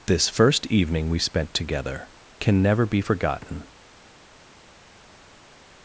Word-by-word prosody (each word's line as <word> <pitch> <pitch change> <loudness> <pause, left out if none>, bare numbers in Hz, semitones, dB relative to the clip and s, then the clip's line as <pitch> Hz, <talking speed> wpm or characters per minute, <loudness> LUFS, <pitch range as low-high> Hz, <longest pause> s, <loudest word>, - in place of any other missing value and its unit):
This - - +3
first 115 +6 +3
evening 80 -6 0
we 85 - -1
spent - - -2
together 65 0 -5 0.3
can 100 -3 +2
never 105 +5 +3
be 105 -2 -1
forgotten. 100 -2 -4
100 Hz, 105 wpm, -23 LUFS, 85-110 Hz, 0.3 s, This